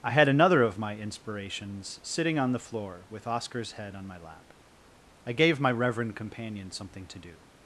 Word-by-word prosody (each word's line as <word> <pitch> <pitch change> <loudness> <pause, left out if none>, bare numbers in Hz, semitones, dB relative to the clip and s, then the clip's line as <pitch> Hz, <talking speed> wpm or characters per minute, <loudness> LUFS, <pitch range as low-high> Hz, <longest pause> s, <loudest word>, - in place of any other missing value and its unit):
I 120 - -1
had 150 +3 +8
another 160 +1 +7
of 110 -3 0
my 105 -1 -5
inspirations 100 -2 -9
sitting 165 -2 -1
on 130 -1 +1
the 120 - -2
floor 95 -7 -10
with 110 +3 -15
Oscar's 115 -1 -5
head 105 -3 -12
on 95 0 -13
my 90 -1 -14
lap. 80 -2 -20 0.7
I 120 - -4
gave 160 +2 +5
my 130 -2 +4
reverend 120 -3 -1
companion 105 -3 -10
something 95 -1 -11
to 95 - -15
do. 85 -1 -19
110 Hz, 190 wpm, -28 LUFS, 100-125 Hz, 0.7 s, had